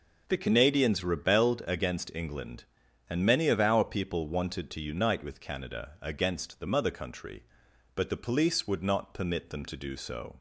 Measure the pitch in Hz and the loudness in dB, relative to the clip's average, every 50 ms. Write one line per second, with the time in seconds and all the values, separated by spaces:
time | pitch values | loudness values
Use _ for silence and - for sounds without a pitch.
0 | _ _ _ _ _ _ - 92 - 104 110 117 127 143 139 143 131 117 101 - | _ _ _ _ _ _ -4 -2 2 4 6 8 6 6 6 4 4 4 2 2
1 | 90 90 85 71 - 92 101 110 117 120 120 - - - 92 82 92 90 90 87 | 2 0 0 2 4 4 6 6 6 4 2 0 -2 -4 -2 0 0 0 0 -2
2 | - - - 82 85 76 73 71 60 58 60 57 - _ _ _ _ _ _ _ | -6 -6 -6 -6 -6 -4 -6 -6 -6 -8 -12 -14 -16 _ _ _ _ _ _ _
3 | _ _ 85 87 92 107 123 151 165 151 117 101 107 107 113 113 101 - - 107 | _ _ -2 2 4 4 4 4 4 2 4 4 4 4 4 4 2 2 0 -2
4 | 92 - - 85 78 76 80 90 90 90 - 92 80 - - 82 76 76 76 87 | -2 0 -2 -2 -2 0 0 -2 -2 -2 -4 -6 -8 -8 -8 -8 -6 -6 -2 0
5 | 110 113 101 - 71 73 71 - - - 76 67 65 60 62 57 - - - - | 0 0 0 -2 -4 -10 -12 -10 -10 -10 -8 -8 -8 -8 -10 -10 -10 -12 -16 -10
6 | - 78 78 - 92 92 90 80 - - - _ - 82 110 143 120 90 80 - | -8 -8 -2 0 0 0 0 -4 -8 -12 -12 _ -6 -2 -2 0 0 -2 -4 -4
7 | 71 64 62 - - - 52 50 - _ _ _ _ _ _ _ _ _ _ - | -12 -12 -12 -12 -14 -12 -14 -14 -18 _ _ _ _ _ _ _ _ _ _ -4
8 | 92 - 98 - - 123 120 143 160 170 165 - - - 98 85 90 98 98 98 | -2 -2 -4 -6 -4 -2 0 2 2 2 0 -2 -2 -2 -4 -2 0 0 0 -2
9 | - - - - 95 87 87 80 - - - 73 71 - - 69 76 69 67 - | -2 -8 -8 -6 -2 -2 -2 -4 -4 -6 -8 -8 -8 -8 -10 -8 -8 -8 -8 -8
10 | - - 64 58 - - - - | -8 -8 -8 -8 -10 -12 -14 -16